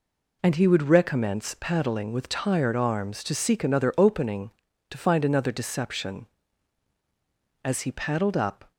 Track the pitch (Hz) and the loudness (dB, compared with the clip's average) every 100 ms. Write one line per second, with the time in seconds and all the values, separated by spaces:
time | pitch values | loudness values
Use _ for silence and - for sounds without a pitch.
0 | _ _ _ _ 180 151 190 175 143 170 | _ _ _ _ 0 4 4 4 6 4
1 | 175 135 110 101 - - - 170 127 107 | 4 -2 -2 -4 -6 -10 -4 -2 -2 -4
2 | 104 120 - - 208 180 127 117 120 107 | -4 -6 -6 -6 0 2 2 2 0 -2
3 | 98 98 - 156 - 220 143 139 127 - | -4 -8 -8 -4 0 0 2 2 2 4
4 | 208 214 120 101 101 _ _ _ _ - | 4 4 -4 -6 -10 _ _ _ _ -4
5 | 185 165 143 143 127 123 120 - 120 - | 0 2 2 0 0 -6 -8 -6 -6 -8
6 | 98 98 - _ _ _ _ _ _ _ | -8 -12 -16 _ _ _ _ _ _ _
7 | _ _ _ _ _ _ 131 131 131 - | _ _ _ _ _ _ -4 -4 -6 -6
8 | - 156 202 185 104 - - | -4 0 0 0 -2 -4 -20